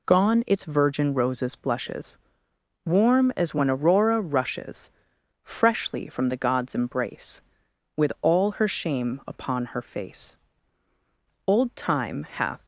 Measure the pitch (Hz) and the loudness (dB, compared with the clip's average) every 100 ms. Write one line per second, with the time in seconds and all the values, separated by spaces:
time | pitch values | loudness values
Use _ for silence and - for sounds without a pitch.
0 | - 180 202 233 - 196 - 147 143 139 | 6 4 6 2 0 -2 0 2 2 2
1 | 147 135 123 127 123 - 131 117 - - | 0 2 0 0 -4 -4 -4 -2 -4 -10
2 | - - _ _ _ _ _ _ - 180 | -12 -18 _ _ _ _ _ _ 0 2
3 | 226 254 254 - 170 151 135 135 156 190 | 4 4 2 0 -2 2 0 2 4 4
4 | 220 226 175 139 123 - - - - _ | 4 0 0 0 0 -8 -10 -14 -18 _
5 | _ _ _ _ - - 226 226 - 123 | _ _ _ _ -16 2 2 2 -6 -8
6 | - - 131 127 123 131 127 123 123 127 | -8 -4 -2 0 0 0 -2 -4 -2 -2
7 | 117 - - - _ _ _ _ _ - | -4 -6 -10 -10 _ _ _ _ _ -2
8 | 147 - - 175 202 - 214 - 165 131 | -2 2 2 2 0 0 -2 -2 -4 -2
9 | 120 135 - - - 127 120 123 - 113 | -2 -6 -10 -10 -4 -4 -4 -6 -8 -10
10 | 98 - - - _ _ _ _ _ _ | -10 -14 -20 -20 _ _ _ _ _ _
11 | _ _ _ _ - 208 254 - - 147 | _ _ _ _ 2 2 2 -4 -2 -2
12 | 104 127 151 - 98 - | -2 -6 -10 -4 -4 -2